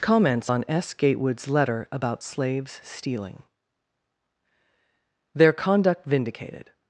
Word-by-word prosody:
Comments 195 - +3
on 125 -1 0
S. 165 +3 -2
Gatewood's 135 -1 0
letter 130 -6 +1
about 130 -4 -4
slaves 135 -1 -5
stealing. 110 -9 -8 1.9
Their 160 +1 +7
conduct 190 -2 +2
vindicated. 135 -5 -4
135 Hz, 95 wpm, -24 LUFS, 125-160 Hz, 1.9 s, Their